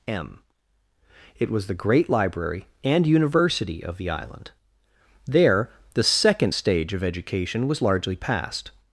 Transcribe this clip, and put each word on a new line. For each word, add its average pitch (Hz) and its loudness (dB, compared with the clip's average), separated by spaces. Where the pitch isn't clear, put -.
M 82 -6
It 117 -2
was 107 -2
the 98 -4
great 117 2
library 87 -2
and 156 2
university 156 2
of 87 -8
the 90 -6
island. - -10
There 127 4
the 117 0
second - 2
stage 85 0
of 92 -4
education 92 -4
was 147 -2
largely 95 2
passed. - -6